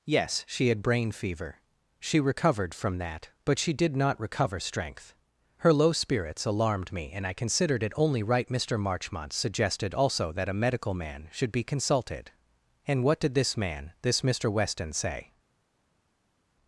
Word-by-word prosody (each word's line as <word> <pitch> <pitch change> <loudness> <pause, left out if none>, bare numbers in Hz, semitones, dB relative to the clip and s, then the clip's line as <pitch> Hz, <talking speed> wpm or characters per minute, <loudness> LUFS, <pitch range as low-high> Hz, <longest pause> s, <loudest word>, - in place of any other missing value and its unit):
"Yes; - - +1
she 125 - +2
had 110 -3 +1
brain 120 0 +2
fever: 95 -5 -7 0.4
she 160 - +2
recovered 135 - +2
from 90 +3 -3
that, 85 -2 -8 0.2
but 145 -2 +3
she 175 - +2
did 165 -3 +1
not 140 -2 +2
recover 110 -2 -2
strength. - - -6 0.4
Her 170 - +7
low 155 +1 +6
spirits 120 - -1
alarmed 105 -4 0
me, 80 -6 -7
and 100 -1 -4
I 95 - -4
considered 125 - +1
it 110 - -2
only 145 -7 +2
right 125 +2 +1
Mister 125 -1 -1
Marchmont 95 -3 -4
suggested - - 0
also 125 -9 +2
that 95 +4 -3
a 95 - -3
medical 115 -2 0
man 80 -3 -9
should 125 +5 -2
be 120 +1 -1
consulted." 135 +2 -1 0.6
"And 135 -3 +1
what 150 +4 +4
did 155 - 0
this 135 -5 +3
man, 85 -7 -5
this 125 +1 +2
Mister 125 -2 +1
Weston, 100 -6 -1
say?" - - -4
115 Hz, 165 wpm, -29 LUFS, 95-135 Hz, 0.6 s, Her